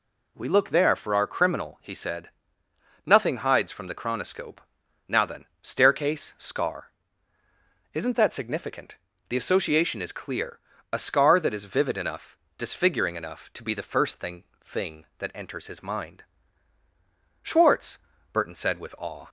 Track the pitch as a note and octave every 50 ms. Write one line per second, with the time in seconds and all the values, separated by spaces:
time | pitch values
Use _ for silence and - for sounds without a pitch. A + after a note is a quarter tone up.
0 | _ _ _ _ _ _ _ - A2+ C#3 F3 G3+ G3 - C3+ E3+ F#3 C#3+ F#2+ -
1 | - G#2+ G#2 G#2 G#2 - - - F3+ F#3 D#3+ G#2 E2 D2+ - _ _ - G2 -
2 | - F2+ E2+ E2+ F2 - _ _ _ _ _ _ _ _ _ _ _ _ _ _
3 | _ D3 F#3+ G#3+ - F3 C3 A2+ - C3+ C3+ A#2+ G2+ - - - G2 F2+ F2 -
4 | - A#2 A#2 A2 F#2 - - - D2 D2 - - _ _ _ _ _ _ _ _
5 | _ - G#2 A2+ G#2+ G2+ D2+ C#2+ - _ _ _ - - - - B2+ C3+ C3 -
6 | D3+ D3 D#3 D3 - - - _ - - - - F2+ D#2+ D2+ C#2+ - _ _ _
7 | _ _ _ _ _ _ _ _ _ _ _ _ _ _ _ _ _ _ _ D#3
8 | F#3+ B3+ A#3 - A3 F#3 - - A#2 A2 C3+ E3+ - C#3+ - - - - - _
9 | _ _ _ _ _ _ A#2+ B2+ - - F#3 F#3+ - - D3 D#3 E3 - - A2
10 | F2+ F2 - - - - C3 G#2+ E2 - - _ _ _ _ _ _ _ - A#2
11 | - - - C#3+ C#3 D3 E3+ F3+ D#3 C#3 G#2+ G#2 G#2 G2 - C3+ D3 C#3 A2+ G2+
12 | F2 E2+ D#2 D#2+ - - _ _ _ _ _ - A#2+ - - - F3 F#3 D3 A#2
13 | G2 F2 E2+ E2+ E2 D#2+ E2 - - - _ - A2+ A2 A2 G2+ G2 - - C3
14 | D3 - - _ - F2+ F2 F2 _ _ _ _ _ - - A#2+ G2 E2 D#2 D#2
15 | - _ _ _ G2 F#2+ - G#2 F#2+ - - E2+ - - F2+ - - F#2+ G#2 G#2
16 | F2 D#2+ G2 - - _ _ _ _ _ _ _ _ _ _ _ _ _ _ _
17 | _ _ _ _ _ _ _ _ _ - - D#4+ E4+ D4+ - - - - - -
18 | _ _ _ _ _ _ - A2 G#2 E2 F2 - - G2 F2 F2 E2+ D#2+ - -
19 | F2 E2 D#2+ D2 D2+ -